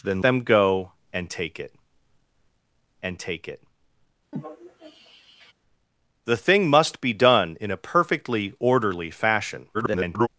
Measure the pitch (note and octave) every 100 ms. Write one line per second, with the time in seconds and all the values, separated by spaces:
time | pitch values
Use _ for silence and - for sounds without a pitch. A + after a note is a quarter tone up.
0 | G2 F#2+ B2+ B2+ A#2 G#2+ G2 F#2+ F#2 _
1 | _ F#2 E2+ - D#2+ - C#2 _ _ _
2 | _ _ _ _ _ _ _ _ _ _
3 | F#2 F2 - E2+ - C#2+ _ _ _ _
4 | _ _ _ C#4+ - D#4 F4 _ D#4+ _
5 | _ _ _ _ - _ _ _ _ _
6 | _ _ - A#2 - G3+ F3 C#3+ D#3+ -
7 | C3 G#2 B2 A#2 E2+ D#2+ G#2 F#2+ - F3
8 | E3+ D#3+ - A2 G2+ - A#2+ B2+ G#2+ F2
9 | E2 - A2 G#2+ - B1 - G#2+ A2+ F#2+
10 | F2+ G2 A#2